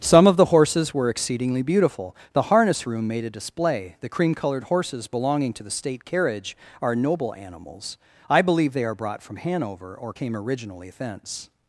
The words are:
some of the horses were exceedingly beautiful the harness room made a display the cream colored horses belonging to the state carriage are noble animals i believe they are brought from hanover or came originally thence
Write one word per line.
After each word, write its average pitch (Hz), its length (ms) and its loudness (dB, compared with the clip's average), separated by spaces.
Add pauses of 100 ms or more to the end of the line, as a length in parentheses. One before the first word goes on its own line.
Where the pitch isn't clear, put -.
some 175 220 8
of 196 100 6
the 180 100 8
horses 160 500 2
were 123 160 0
exceedingly 127 500 -4
beautiful 147 540 0 (180)
the 135 160 0
harness 214 380 4
room 113 200 -4
made 113 160 -4
a 117 60 -6
display 107 720 -6
the 123 80 -10
cream 165 240 0
colored 135 300 -2
horses 160 420 -4
belonging 131 480 -2
to 110 100 -14
the 104 80 -16
state - 360 -8
carriage 127 500 -2 (260)
are 120 140 0
noble 139 400 0
animals 90 640 -16 (320)
i 147 100 8
believe 165 320 4
they 123 140 -2
are 110 100 -4
brought 107 260 -6
from 107 140 -14
hanover 101 580 -6
or 117 200 -10
came 113 260 -6
originally 101 540 -6
thence - 600 -12 (200)